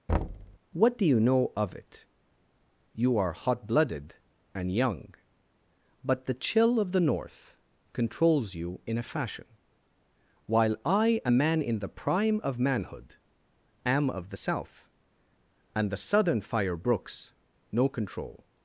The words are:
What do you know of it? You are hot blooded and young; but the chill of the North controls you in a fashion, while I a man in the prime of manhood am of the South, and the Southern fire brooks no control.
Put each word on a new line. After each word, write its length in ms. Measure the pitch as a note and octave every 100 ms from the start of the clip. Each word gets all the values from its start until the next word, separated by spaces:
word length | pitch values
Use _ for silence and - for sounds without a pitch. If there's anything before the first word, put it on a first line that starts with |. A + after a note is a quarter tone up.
| - - - - - - _
What 240 | E3 A#3 A#3+
do 80 |
you 140 | F3+ A#2
know 340 | A#2 C3 B2+
of 200 | - G#2
it? 320 | - - - _ _ _ _ _ _ _ _ _
You 220 | - B2 A#2
are 160 | F2+
hot 340 | D#2+ - A#2+ G#2
blooded 480 | B2+ C#3+ D2+ D2 - _ _ _
and 180 | F#2+ F#2
young; 420 | G2 B2+ D#2 - - _ _ _ _ _ _ _ _
but 220 | C3 C3 -
the 80 |
chill 440 | B2 - A3 A#3 A#3+
of 140 | F#3+
the 80 | F#3
North 580 | E3 F#2 - - - - _ _ _
controls 640 | - A#2 - E3 D#3 G#2+
you 260 | E2+ F2 F2+ -
in 100 | A2+
a 60 |
fashion, 440 | - D#3 A#2+ - - _ _ _ _ _ _ _ _ _ -
while 300 | A2 A2+ A2
I 360 | - G3 A3+ A3+
a 60 | B2
man 340 | A#2+ D3+ D#3+
in 160 | C3 A2
the 100 | F#2+
prime 500 | - - F3+ A3 G#3+
of 180 | C#3 A#2+
manhood 560 | C3+ B2+ F2 B1+ B1 - _ _ _ _ _ _
am 280 | B2 C3+ C#3
of 180 | F#2 F#2
the 80 |
South, 540 | G2+ - D3 C#2+ - - _ _ _ _ _ _ _ _ G#2+
and 160 | G#2
the 120 | F#2+
Southern 360 | - G#3 F3 A#2+
fire 360 | - A2+ F#2+ F2
brooks 560 | A#2 A2+ - - - _ _ _ _
no 180 | A2+ C3+
control. 560 | - G#2 - C2 - _ _